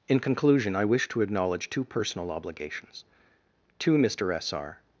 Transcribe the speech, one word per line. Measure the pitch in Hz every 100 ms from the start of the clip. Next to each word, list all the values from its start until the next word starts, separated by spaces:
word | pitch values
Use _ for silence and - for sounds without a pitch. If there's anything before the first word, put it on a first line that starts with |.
| -
In | 135
conclusion, | 135 127 147 143 104
I | 95
wish | 107 127 -
to | 117
acknowledge | 101 101 92 90 -
two | -
personal | 127 117 107 95 87
obligations: | 80 87 80 76 - - - - _ _ _ _ _ _ _
to | - 151
Mister | 117 - 95
S | 85 -
R | 78 73 - _ _